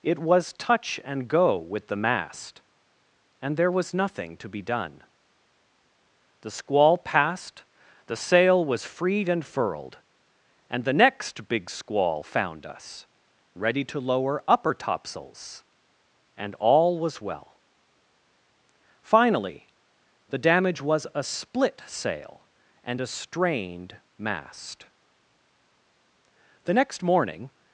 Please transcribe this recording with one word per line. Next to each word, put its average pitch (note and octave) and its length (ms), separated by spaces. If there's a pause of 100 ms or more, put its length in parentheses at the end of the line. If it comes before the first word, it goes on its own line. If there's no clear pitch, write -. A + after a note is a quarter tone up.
It D#3+ 140
was E3 360
touch - 500
and C3+ 240
go D#3 300
with F2+ 300
the G#2 80
mast G#2 640 (840)
and C#3+ 140
there F3 140
was F3+ 220
nothing G#2 440
to - 100
be G2+ 140
done. F2 420 (1400)
The G#2+ 100
squall D3 480
passed, - 640 (420)
the A#2 100
sail F3+ 480
was C3 220
freed F#3+ 420
and F3 160
furled, D#2+ 540 (720)
and A#2+ 140
the C3 100
next G#3 540
big G#2+ 200
squall F2 540
found D#2+ 460
us - 400 (480)
ready A#2+ 300
to D3+ 140
lower C3 480
upper D3+ 280
topsails - 880 (760)
and G#2 180
all D#3+ 440
was D#3+ 220
well. F2 380 (1400)
Finally C#3+ 680 (600)
the C3 100
damage F3 420
was D3+ 320
a C#3+ 100
split - 640
sail - 600 (360)
and B2 180
a C3 60
strained G2+ 880 (100)
mast. - 800 (1800)
The F3 100
next C4 280
morning C3+ 480 (240)